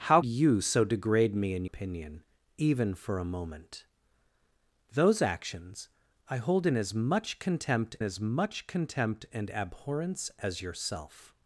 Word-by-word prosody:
how 155 +1 +10
you 120 -3 +4
so 115 +4 +5
degrade 110 0 +3
me 100 -2 -1
in 90 0 -4
opinion, 85 -4 -9 0.4
even 125 -10 +2
for 95 +3 -5
a 90 - -4
moment!) 85 -3 -9 1.1
those 195 - +6
actions, 90 +2 -3 0.4
I 130 - -2
hold 180 +7 +2
in 130 - +4
as 105 -2 -1
much 135 - 0
contempt 140 - -1
as 100 -2 -3
much 130 - -2
contempt 130 - -2
and 105 -4 -5
abhorrence 145 - -4
as 95 -3 -4
yourself? 90 -2 -7
110 Hz, 135 wpm, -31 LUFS, 95-145 Hz, 1.1 s, how